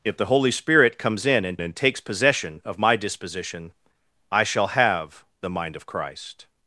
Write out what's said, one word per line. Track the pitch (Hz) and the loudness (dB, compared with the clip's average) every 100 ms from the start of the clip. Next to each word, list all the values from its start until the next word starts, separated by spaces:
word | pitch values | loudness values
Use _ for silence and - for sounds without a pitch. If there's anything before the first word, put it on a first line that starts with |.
If | 107 - | -6 -4
the | |
Holy | 98 135 131 | 2 4 2
Spirit | - - 160 123 - | 0 4 6 6 4
comes | 113 107 135 | -2 0 2
in | 127 | 2
and | 92 87 | 0 -6
and | 85 82 | -8 0
takes | 135 - | 0 0
possession | - 98 135 135 85 78 110 | -10 2 2 2 -6 -12 -12
of | 95 | 0
my | 110 113 | 2 2
disposition | 98 - 87 90 87 85 82 _ _ _ _ _ _ | -2 -8 -10 -10 -10 -12 -16 _ _ _ _ _ _
I | 104 | 0
shall | 110 113 98 | 0 0 0
have | 135 117 87 78 - _ _ | 2 2 2 -6 -16 _ _
the | 92 | -6
mind | 90 82 78 | -6 -6 -10
of | - | -10
Christ. | 87 71 69 - - - _ | -8 -8 -12 -18 -20 -20 _